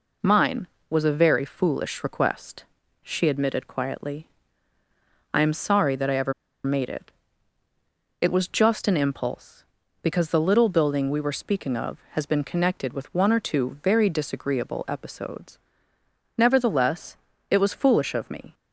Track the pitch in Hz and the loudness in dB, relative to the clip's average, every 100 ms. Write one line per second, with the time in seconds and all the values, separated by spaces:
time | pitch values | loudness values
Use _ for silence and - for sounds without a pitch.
0 | _ _ 185 208 143 - 180 _ _ 160 | _ _ 2 4 2 -2 -10 _ _ 0
1 | 151 147 165 139 139 - 175 139 - - | 0 2 2 2 -2 -2 -2 0 -4 -6
2 | - - 123 - - - - _ _ _ | -8 0 0 0 -14 -20 -20 _ _ _
3 | - - 160 139 135 131 - - 131 - | -12 -2 0 0 -2 -4 -6 -6 -6 -6
4 | 147 147 - _ _ _ _ _ _ _ | -8 -10 -14 _ _ _ _ _ _ _
5 | _ _ _ 147 151 147 - 202 156 135 | _ _ _ 2 2 0 2 2 2 0
6 | 135 135 135 135 _ _ 135 139 127 - | -2 0 -2 -6 _ _ -2 -2 -2 -8
7 | - _ _ _ _ _ _ _ _ _ | -12 _ _ _ _ _ _ _ _ _
8 | _ _ 175 180 180 - 220 214 - 170 | _ _ 0 0 -2 2 2 2 -2 0
9 | 143 - 123 - - - _ _ _ _ | 0 -2 -6 -6 -16 -20 _ _ _ _
10 | 165 180 165 160 165 208 226 170 147 143 | -2 -2 0 0 4 4 4 2 2 0
11 | 135 147 147 - - 196 139 120 123 - | 0 -2 -4 -6 -4 -4 -2 -4 -4 -8
12 | _ - 143 147 143 175 175 - 131 135 | _ -6 -2 -2 -2 0 0 -2 -6 -6
13 | - 175 202 226 - 143 123 143 185 220 | -6 0 2 0 0 -2 -2 -2 0 2
14 | 208 156 143 131 143 135 127 120 - 147 | 2 0 -4 -6 -2 -2 -2 -6 -6 -8
15 | - - - - 175 - _ _ _ _ | -8 -10 -10 -10 -14 -20 _ _ _ _
16 | _ _ _ - 233 254 240 151 127 165 | _ _ _ 0 4 4 2 2 0 -2
17 | - - _ _ _ 196 196 - 269 196 | -12 -20 _ _ _ 0 0 2 2 4
18 | - 123 - 76 - _ _ | 0 -6 -6 -12 -14 _ _